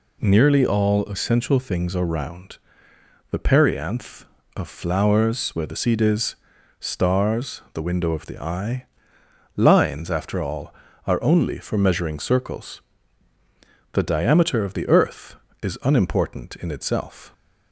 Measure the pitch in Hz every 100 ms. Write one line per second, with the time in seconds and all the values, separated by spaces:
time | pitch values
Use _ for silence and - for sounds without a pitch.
0 | _ _ 104 101 143 143 127 104 101 104
1 | - 98 - 120 - 135 - 87 87 92
2 | 87 80 69 85 95 - _ _ _ _
3 | _ _ _ - - 139 139 76 78 123
4 | - - - _ _ - 85 - 87 90
5 | 104 104 113 117 - 82 78 - 120 113
6 | 107 107 - - _ _ _ _ - -
7 | 90 95 104 113 131 - _ - 80 90
8 | 82 80 - - 78 87 104 123 _ _
9 | _ _ _ _ _ - 120 185 82 73
10 | 82 82 - 95 73 76 76 - - _
11 | - 92 123 170 87 73 - 104 98 90
12 | 82 78 - 127 127 69 - - _ _
13 | _ _ _ _ _ _ _ _ _ -
14 | 87 78 92 165 160 117 98 95 - 165
15 | - - - - _ _ 98 - 131 143
16 | 90 98 85 67 60 - 87 71 - 117
17 | - - - _ _ _ _